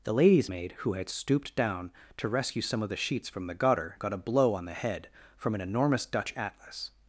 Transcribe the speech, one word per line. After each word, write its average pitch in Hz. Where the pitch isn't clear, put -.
The 110
lady's 156
maid 90
who 107
had 92
stooped -
down 92
to 113
rescue 120
some 110
of 101
the 92
sheets -
from 92
the 87
gutter 95
got 101
a 98
blow 120
on 90
the 85
head 95
from 113
an 98
enormous 120
Dutch -
atlas. -